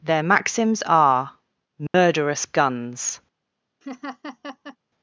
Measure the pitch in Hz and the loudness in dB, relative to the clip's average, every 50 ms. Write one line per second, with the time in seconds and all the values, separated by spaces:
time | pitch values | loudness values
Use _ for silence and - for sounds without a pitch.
0 | - 156 160 156 156 170 202 - - - - - 226 220 220 214 - - 170 160 | -2 0 -2 0 2 2 2 2 2 -2 -2 0 0 0 0 -2 0 2 4 4
1 | 151 139 131 127 135 135 - _ _ _ _ _ _ _ _ _ 147 147 - 185 | 6 6 4 2 0 -6 -14 _ _ _ _ _ _ _ _ _ -8 0 2 4
2 | 180 175 156 156 147 147 147 - - _ - 165 147 135 127 120 120 123 120 123 | 4 4 2 0 -2 -2 -2 -4 -8 _ 0 0 0 0 0 -4 -8 -10 -10 -8
3 | - - - - _ _ _ _ _ _ _ _ _ _ _ _ _ 277 262 _ | -8 -10 -10 -10 _ _ _ _ _ _ _ _ _ _ _ _ _ -16 -16 _
4 | - 277 262 _ - 294 262 _ - 285 262 _ _ 294 254 _ _ _ _ _ | -14 -14 -14 _ -16 -18 -18 _ -18 -18 -18 _ _ -20 -20 _ _ _ _ _